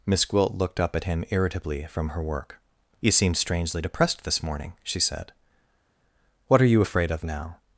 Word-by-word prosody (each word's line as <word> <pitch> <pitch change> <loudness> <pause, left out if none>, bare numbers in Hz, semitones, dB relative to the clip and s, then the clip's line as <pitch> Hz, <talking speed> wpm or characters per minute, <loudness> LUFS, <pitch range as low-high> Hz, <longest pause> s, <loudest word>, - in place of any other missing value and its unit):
Miss 95 -3 +3
Gwilt 100 -1 +1
looked 90 -1 -3
up 85 -1 -1
at 80 - -2
him 85 -2 -3
irritably 90 -7 -2
from 80 0 -5
her 80 +1 -6
work. 75 -3 -7 0.4
"You - - +3
seem 90 -3 +6
strangely 85 0 -1
depressed - - 0
this - - 0
morning," 75 -3 -7
she - - -4
said. - - 0 1.2
"What 130 0 +7
are - - +8
you 115 -3 +6
afraid 90 -4 +1
of 80 +1 -5
now?" 80 +1 -8
85 Hz, 185 wpm, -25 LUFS, 80-95 Hz, 1.2 s, are